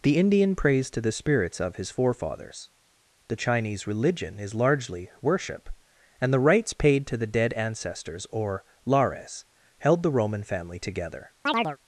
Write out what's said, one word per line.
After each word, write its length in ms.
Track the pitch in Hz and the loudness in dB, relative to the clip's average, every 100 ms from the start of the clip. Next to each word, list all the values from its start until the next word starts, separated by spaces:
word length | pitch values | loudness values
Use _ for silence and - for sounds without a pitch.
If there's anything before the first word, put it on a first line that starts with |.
The 140 | 143 147 | 4 4
Indian 380 | 196 202 196 | 6 6 4
prays 340 | 185 147 135 127 | 2 2 2 0
to 100 | - | -2
the 100 | 113 | -2
spirits 480 | - - 139 90 - | -2 0 2 0 -2
of 160 | 90 | -6
his 160 | - 95 | -4 -8
forefathers; 760 | - 127 120 78 - - - - _ _ _ _ _ - | 0 0 0 -6 -8 -14 -18 -20 _ _ _ _ _ -8
the 80 | |
Chinese 500 | 117 - 120 110 101 | -4 0 0 0 -4
religion 540 | - 104 143 175 82 98 | -4 0 0 0 -8 -8
is 160 | 101 | -8
largely 560 | 110 123 147 120 87 90 - | 0 2 2 -2 -10 -12 -4
"worship;" 480 | 131 185 - - - - _ _ _ _ | 0 0 -2 -12 -10 -12 _ _ _ _
and 140 | 127 | 0
the 60 | 131 | 4
rites 340 | 139 208 220 | 6 4 2
paid 320 | - 151 139 | 2 4 4
to 120 | 139 120 | 0 -4
the 100 | 113 | -2
dead 260 | 113 117 | 0 0
ancestors, 720 | 113 110 110 90 - - 85 - | 0 -4 -4 -8 -10 -12 -12 -8
or 320 | 113 104 95 _ _ | -4 -4 -4 _ _
lares, 600 | - 135 113 - - - - _ _ _ | 0 2 2 -2 -14 -18 -18 _ _ _
held 240 | 143 170 | 2 4
the 100 | 170 | 4
Roman 320 | 131 107 107 | 2 2 -2
family 360 | 101 95 85 90 | -4 -6 -6 -8
together." 540 | - 92 82 69 - _ 285 226 185 143 | -6 -6 -6 -10 -16 _ -2 0 -2 -4